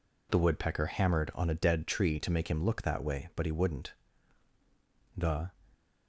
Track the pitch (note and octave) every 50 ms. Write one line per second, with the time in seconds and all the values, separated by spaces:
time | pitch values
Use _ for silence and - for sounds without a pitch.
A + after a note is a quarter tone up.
0 | _ _ _ _ _ _ - F2+ E2+ E2+ D#2+ - - F2+ - - D#2 D#2 - -
1 | G2 F2+ F2 D#2 D#2 - - - F2 E2 D#2+ D#2+ - E2+ E2 D#2+ D#2 - - -
2 | F#2+ E2 D#2 D2+ - - E2+ E2 D#2 - F2 D#2 E2 G#2+ A2+ - - E2 D2 -
3 | C2+ D2+ C#2+ C#2 D2 E2+ - - E2 D#2+ D#2 D#2 F2+ F2+ D2+ C2 - - - _
4 | _ _ _ _ _ _ _ _ _ _ _ _ _ _ _ _ _ _ _ _
5 | _ _ _ F#2 E2+ E2 D2+ D2+ E2 F2+ _ _ - - _ _ _ _ _ _
6 | _